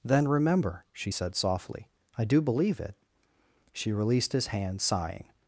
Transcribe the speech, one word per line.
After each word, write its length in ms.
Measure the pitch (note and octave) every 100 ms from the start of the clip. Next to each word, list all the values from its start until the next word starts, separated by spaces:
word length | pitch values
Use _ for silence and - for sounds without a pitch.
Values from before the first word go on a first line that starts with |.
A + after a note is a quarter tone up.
"Then 240 | A#2 C#3 C#3+
remember," 580 | D3 D#3 F#3 G2+ F2 _
she 180 | - G2+
said 260 | - F2+
softly, 540 | - G2 F#2 - - - _ _ -
"I 80 |
do 160 | A2 D3
believe 400 | D3 A#2+ G3+ E3+
it." 140 | - - _ _ _ _ _ _ _
She 200 | - A2
released 400 | G#2 G#2+ B2 -
his 160 | C3+ -
hand, 320 | G#2 F#2+ G2
sighing. 480 | - F#2+ E2 - - _